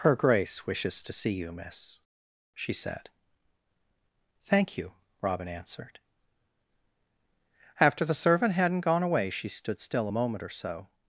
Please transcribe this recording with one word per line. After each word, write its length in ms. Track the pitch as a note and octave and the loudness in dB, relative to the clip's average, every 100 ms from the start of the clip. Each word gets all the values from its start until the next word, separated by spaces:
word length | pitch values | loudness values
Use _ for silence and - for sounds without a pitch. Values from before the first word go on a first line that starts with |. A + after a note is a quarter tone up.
"Her 140 | D#3+ | 4
grace 500 | B2+ C#3 A2 F2+ - | 4 4 4 2 -4
wishes 360 | - F#2 F#2+ - | -4 -4 -2 -4
to 100 | - | -4
see 180 | - A2+ | -4 -2
you, 180 | F#2+ E2 | -2 -6
Miss," 480 | E2+ E2 - - - _ _ _ _ _ | -10 -10 -8 -8 -10 _ _ _ _ _
she 180 | - - | -10 -4
said. 380 | G2 - - - _ _ _ _ _ _ _ _ _ _ _ _ _ | -4 -4 -8 -12 _ _ _ _ _ _ _ _ _ _ _ _ _
"Thank 360 | - G3+ F#3+ - | 2 2 2 -4
you," 160 | F2 _ _ _ | -8 _ _ _
Robin 260 | G2 F#2 F2 | -2 -2 -6
answered. 520 | F2 - - - - _ _ _ _ _ _ _ _ _ _ _ _ _ _ _ _ - - | -8 -8 -8 -10 -20 _ _ _ _ _ _ _ _ _ _ _ _ _ _ _ _ -20 4
After 240 | D3 - | 6 6
the 80 | D#3 | -2
servant 400 | D#3 E3+ E3+ A3+ | 2 4 4 4
hadn't 280 | F3+ F3 F3+ | 2 2 2
gone 220 | F3 E3+ | 2 2
away 260 | F3+ D#3 F#2+ | 2 0 0
she 180 | - G#2 | -4 -6
stood 320 | - - G#2 | -6 -6 -6
still 280 | - B2+ G#2 | -2 -2 0
a 40 | |
moment 340 | A2 A#2+ G#2 | 0 -2 -4
or 60 | F2+ | -8
so. 400 | - F#2 E2+ G2+ _ | -6 -6 -8 -12 _